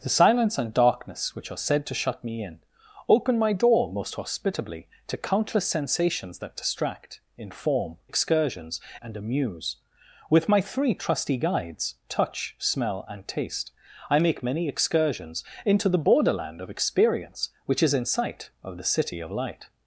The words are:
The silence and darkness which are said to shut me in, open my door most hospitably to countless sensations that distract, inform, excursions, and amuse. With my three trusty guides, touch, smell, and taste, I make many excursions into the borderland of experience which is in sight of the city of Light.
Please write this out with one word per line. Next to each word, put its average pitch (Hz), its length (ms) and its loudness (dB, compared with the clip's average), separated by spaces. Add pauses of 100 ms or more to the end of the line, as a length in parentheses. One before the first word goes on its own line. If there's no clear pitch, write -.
The 131 80 -6
silence 226 480 6
and 120 160 -4
darkness - 640 2
which - 160 -10
are 92 60 -8
said 147 280 0
to - 80 -6
shut - 300 -4
me 113 200 -6
in, 82 160 -10 (480)
open 233 300 4
my 220 160 2
door 180 400 4
most 98 220 -4
hospitably 92 720 -6 (180)
to - 120 -6
countless 214 500 0
sensations 147 720 -2
that - 180 -10
distract, - 640 -6 (160)
inform, 107 680 -2
excursions, 127 760 -2 (220)
and 113 160 -10
amuse. 107 600 -2 (540)
With 165 160 6
my 202 140 6
three 262 340 0
trusty - 400 -2
guides, 123 600 -2 (120)
touch, - 500 -2
smell, 110 520 -2
and 101 180 -10
taste, - 460 -6 (360)
I 147 100 6
make 170 220 2
many 147 280 0
excursions 139 760 -2 (220)
into 202 240 4
the 175 100 4
borderland 131 640 2
of 92 80 -8
experience 165 800 0 (160)
which - 180 2
is 143 100 4
in 127 120 0
sight - 440 -4 (140)
of 92 140 -8
the 90 80 -10
city - 340 -2
of 82 100 -6
Light. 110 380 -6 (200)